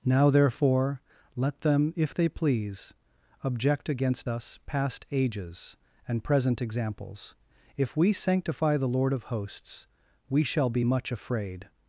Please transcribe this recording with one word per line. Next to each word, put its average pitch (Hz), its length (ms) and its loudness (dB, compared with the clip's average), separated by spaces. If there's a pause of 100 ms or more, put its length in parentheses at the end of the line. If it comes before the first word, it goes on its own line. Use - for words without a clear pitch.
Now, 131 260 4
therefore, 135 720 2 (340)
let 131 260 -4
them, 147 340 2
if 160 180 -2
they 170 140 0
please, 110 680 -2 (500)
object 131 460 0
against 127 400 -2
us 117 380 -8
past 139 460 -4
ages 104 640 -4 (320)
and 117 160 -2
present 131 380 2
examples; 107 720 -6 (400)
if 131 200 -2
we 180 160 4
"sanctify 165 680 0
the 131 100 0
Lord 131 260 2
of 123 100 -4
hosts," - 640 -8 (420)
we 143 140 4
shall 131 260 2
be 120 140 0
much 123 300 0
afraid. 101 580 -6 (200)